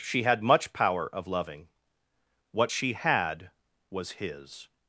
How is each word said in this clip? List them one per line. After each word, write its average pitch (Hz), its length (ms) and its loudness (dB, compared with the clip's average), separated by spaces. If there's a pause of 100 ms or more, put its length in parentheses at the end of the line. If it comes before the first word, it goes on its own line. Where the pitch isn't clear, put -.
She - 220 -2
had 117 180 4
much 131 320 4
power 92 400 2
of 87 140 -8
loving; 80 400 -4 (840)
what 117 200 2
she 127 240 -4
had 90 580 -2 (400)
was 92 220 -6
his. 71 560 -12 (180)